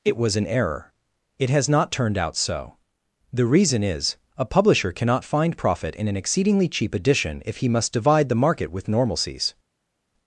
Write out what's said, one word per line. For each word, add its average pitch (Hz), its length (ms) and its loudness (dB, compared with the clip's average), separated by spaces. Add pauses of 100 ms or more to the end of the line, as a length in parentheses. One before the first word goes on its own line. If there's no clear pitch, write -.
It - 140 0
was 113 180 0
an 104 120 0
error. 90 480 -4 (420)
It 127 140 -2
has 143 180 2
not 147 220 2
turned 107 260 0
out 82 180 -2
so. 71 420 -6 (540)
The 123 140 0
reason 131 380 4
is, 85 340 -4 (200)
a - 80 -2
publisher 180 480 2
cannot 120 320 -2
find 156 320 0
profit 90 360 -2
in 107 140 -4
an 101 80 -2
exceedingly 190 540 0
cheap - 240 -4
edition 87 500 0
if - 140 -8
he 127 100 0
must 117 240 0
divide 143 380 2
the 117 120 2
market 143 300 0
with 92 140 -6
normalcies. 107 680 -2 (720)